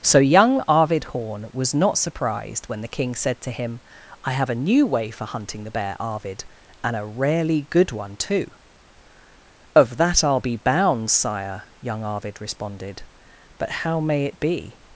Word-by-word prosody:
So - - +8
young 195 - +7
Arvid 160 0 +4
Horn 110 -2 -8
was 130 +2 -1
not 145 - +3
surprised - - -2
when 105 - -7
the 115 - -8
king 125 0 -4
said 120 +1 -2
to 130 - -6
him: 120 0 -7 0.4
"I 135 - -1
have 130 0 -1
a 120 - -1
new 225 - +4
way 115 - -2
for 110 - -9
hunting 105 0 -9
the 110 - -11
bear, 100 -3 -4
Arvid, 105 -4 -7 0.4
and 120 - -1
a 105 -1 -5
rarely 150 +6 0
good 175 -2 +4
one, 100 -3 -9
too." 200 - -1 1.3
"Of 120 - +7
that 170 +1 +5
I'll 140 -3 +3
be 125 -2 -4
bound, 125 - +2
sire," 100 0 +1
young 110 -3 -6
Arvid 105 0 -7
responded; 100 -2 -9 0.6
"but - - -4
how 165 0 -2
may 150 -2 0
it 140 - -7
be?" 165 +4 -3
125 Hz, 175 wpm, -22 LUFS, 105-155 Hz, 1.3 s, So